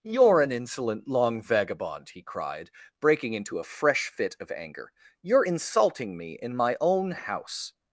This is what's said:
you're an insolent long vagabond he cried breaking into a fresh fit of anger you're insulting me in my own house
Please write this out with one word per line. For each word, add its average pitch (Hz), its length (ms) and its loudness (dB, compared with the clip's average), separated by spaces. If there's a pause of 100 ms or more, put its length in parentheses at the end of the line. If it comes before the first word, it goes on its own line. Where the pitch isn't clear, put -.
you're 220 380 6
an 139 100 2
insolent 120 560 -4
long 120 340 2
vagabond 87 680 -2
he 90 120 -18
cried 78 500 -8 (280)
breaking 147 340 2
into 101 260 -6
a 82 40 -8
fresh - 440 0
fit - 320 -4
of 90 120 -12
anger 76 400 -12 (300)
you're 233 240 2
insulting 170 760 0
me 85 240 -12
in 123 140 -8
my 123 260 0
own 185 300 0
house - 640 -10 (200)